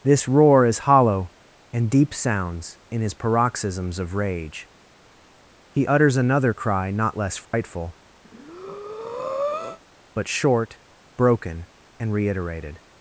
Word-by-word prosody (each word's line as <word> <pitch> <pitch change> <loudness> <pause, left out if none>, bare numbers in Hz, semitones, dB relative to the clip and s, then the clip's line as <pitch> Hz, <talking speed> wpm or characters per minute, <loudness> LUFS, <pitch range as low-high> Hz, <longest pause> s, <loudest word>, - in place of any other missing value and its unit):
This 140 -1 +4
roar 140 -1 +7
is 115 -2 +1
hollow 115 -10 +4 0.4
and 120 -1 -1
deep; 140 +5 +3
sounds 90 -8 -4
in 115 0 -4
his 105 -3 -3
paroxysms 105 -6 -2
of 95 0 -7
rage 90 -7 -6 1.0
he 135 -3 0
utters 145 0 +4
another 130 -2 +2
cry 95 -3 -2
not 110 +1 -2
less 100 -4 -4
frightful, 85 -7 -7 2.2
but - - -5
short, 120 -7 0 0.4
broken, 100 -9 0 0.3
and 110 -2 -4
reiterated. 85 -7 -5
110 Hz, 110 wpm, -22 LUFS, 95-125 Hz, 2.2 s, roar